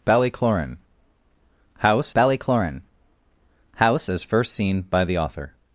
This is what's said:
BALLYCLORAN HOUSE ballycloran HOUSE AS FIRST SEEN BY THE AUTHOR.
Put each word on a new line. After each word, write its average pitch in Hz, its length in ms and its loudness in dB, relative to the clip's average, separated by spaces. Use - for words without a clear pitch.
BALLYCLORAN 110 760 0
HOUSE 110 380 0
ballycloran 113 720 0
HOUSE 113 360 0
AS 92 140 -2
FIRST - 300 0
SEEN 95 280 -2
BY 92 240 0
THE 87 100 -2
AUTHOR. 73 400 -6